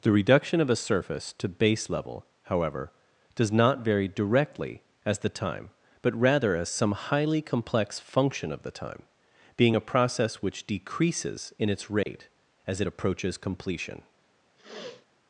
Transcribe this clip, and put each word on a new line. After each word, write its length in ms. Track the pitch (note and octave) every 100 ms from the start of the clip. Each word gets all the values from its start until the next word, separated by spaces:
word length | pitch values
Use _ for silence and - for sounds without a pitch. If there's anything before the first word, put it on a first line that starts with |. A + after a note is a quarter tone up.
The 100 | A#2
reduction 480 | G#2 G2+ C#3 - E3+
of 80 | C#3
a 40 |
surface 560 | A2+ - G2 - D2+ -
to 140 | - G#2
base 400 | F2 A2 A2+ -
level, 380 | D#2+ B1+ A#1 _ _
however, 480 | - F2+ D#2+ C#2 C#2 _ _ _ _
does 160 | - A2
not 340 | A2 A#2+ C3+
vary 220 | A2+ G2+ G2
directly 720 | F#2+ G2+ B2 D3 - C#2 A#1 _ _
as 140 | - G2+
the 100 | G#2
time, 440 | - F#2 G#1 - _ _ _
but 160 | B2 A2+
rather 400 | B2+ C#3+ A2+ E2+
as 140 | E2+
some 220 | - G#2+
highly 500 | G2 - C#3+ D3+ D#3
complex 580 | D#3 B2 - A#2 G#2 -
function 500 | - C3 C#3 - E2
of 120 | C#2+
the 100 | B1+
time, 300 | - - - _ _ _ _ - -
being 180 | A#2+
a 60 | A2
process 560 | - C3 B2 - A2 -
which 320 | G2 - -
decreases 840 | G2+ - - E3+ - - A1 - -
in 100 | G#2
its 220 | G2 -
rate 380 | G#2 F#2+ - - _ _ _
as 160 | - F#2+
it 80 | F#2
approaches 520 | - G2 F2+ F#2 -
completion. 680 | G2+ F2+ G2 E2 - - _ _ _ _ _ _ - G#3+ - - _ _